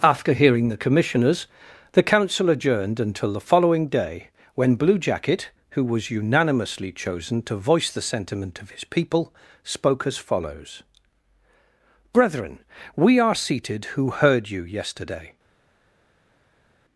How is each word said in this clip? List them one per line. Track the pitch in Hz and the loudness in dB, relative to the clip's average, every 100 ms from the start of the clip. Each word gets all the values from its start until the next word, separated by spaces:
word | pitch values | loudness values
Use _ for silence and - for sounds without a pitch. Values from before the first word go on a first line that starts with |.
After | 160 139 - | 4 2 0
hearing | 131 147 120 117 | 4 4 4 0
the | 107 | -2
commissioners | 131 151 - 127 123 175 - _ - - _ | 2 2 2 2 2 0 -6 _ -20 -20 _
the | - | 2
council | - 214 196 - 185 | 4 2 2 0 0
adjourned | 135 139 113 95 113 | 2 2 0 -2 -2
until | 107 98 104 | -4 -2 -4
the | 101 - | -4 2
following | 175 175 165 151 | 4 4 2 0
day, | 131 85 87 - _ _ | -2 -2 -8 -14 _ _
when | - 127 | 0 2
Blue | 117 156 202 | 4 4 2
Jacket, | 147 92 - 185 - _ _ | 0 -2 -2 -2 -4 _ _
who | - | -4
was | 127 117 - | -2 -2 -4
unanimously | 110 107 143 160 131 95 - 95 | -4 0 2 2 0 -2 -8 -10
chosen | - - 87 82 117 | -8 -6 -6 -4 -6
to | - 104 | -4 -6
voice | 104 165 - | 0 0 0
the | - | -6
sentiment | - 113 92 101 95 - | -6 -6 -6 -8 -8 -12
of | 101 | -18
his | - | -18
people, | - - 165 165 165 _ - _ | -4 -4 0 -2 -4 _ -20 _
spoke | - - 139 131 139 | -14 -2 0 0 -4
as | - | -8
follows: | - 101 80 73 71 - _ _ _ _ _ _ _ _ _ _ _ _ _ | -4 -4 -4 -12 -18 -20 _ _ _ _ _ _ _ _ _ _ _ _ _
Brethren, | 233 233 147 85 - _ - - | 2 2 -2 -8 -12 _ -20 -12
we | - 190 254 | 2 4 6
are | 226 | 2
seated | 202 - 127 - 107 - | -2 -4 -6 -4 -8 -6
who | - 135 | -4 -4
heard | - 147 127 107 | 4 4 4 -2
you | 95 | -8
yesterday. | 85 101 - - 90 82 80 _ _ _ _ _ _ _ _ _ _ _ _ _ _ _ _ | -6 -8 -8 -10 -10 -10 -12 _ _ _ _ _ _ _ _ _ _ _ _ _ _ _ _